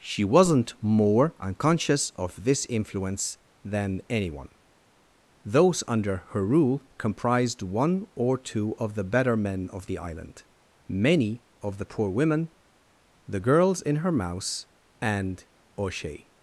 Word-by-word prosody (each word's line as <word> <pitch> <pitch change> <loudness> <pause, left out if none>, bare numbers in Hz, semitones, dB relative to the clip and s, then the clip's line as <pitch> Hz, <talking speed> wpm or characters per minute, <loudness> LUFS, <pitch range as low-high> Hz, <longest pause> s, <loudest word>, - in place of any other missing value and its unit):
She 105 - -2
wasn't 145 - +6
more 110 +7 +4
unconscious 145 - +1
of 90 -1 -8
this 135 +2 +2
influence 100 -4 -3 0.3
than 100 -2 -3
anyone. 90 - -4 0.9
Those 165 - +4
under 105 -5 -1
her 100 -2 -2
rule 135 - +3 0.2
comprised 120 +2 0
one 145 - 0
or 130 +1 +1
two 110 -4 -4
of 110 -3 -4
the 105 - -3
better 120 +5 +2
men 95 -4 -3
of 100 0 -11
the 95 - -5
island, 85 -2 -12 0.4
many 120 - +2 0.2
of 100 0 -7
the 100 - -6
poor 105 +2 -3
women, 155 - +1 0.8
the 100 - -5
girls 175 - +4
in 145 0 0
her 180 +4 0
mouse, 90 - -3 0.3
and 95 -4 -2 0.3
O'Shea. 100 -2 -7
110 Hz, 130 wpm, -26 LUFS, 95-140 Hz, 0.9 s, wasn't